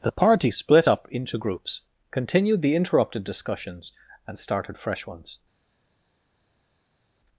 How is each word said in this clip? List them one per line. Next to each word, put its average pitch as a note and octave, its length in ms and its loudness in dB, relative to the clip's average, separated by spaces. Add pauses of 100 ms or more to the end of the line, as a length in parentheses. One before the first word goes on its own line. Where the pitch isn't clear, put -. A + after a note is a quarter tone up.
The A2 80 -2
party G#3 380 4
split D3+ 400 4
up - 240 0
into B2 260 -6
groups, - 440 -6 (280)
continued F#3 520 0
the C#3+ 120 2
interrupted C3 520 0
discussions F#2 640 -6 (340)
and G#2 140 -12
started - 380 -4
fresh - 280 -6
ones. E2+ 340 -14 (2000)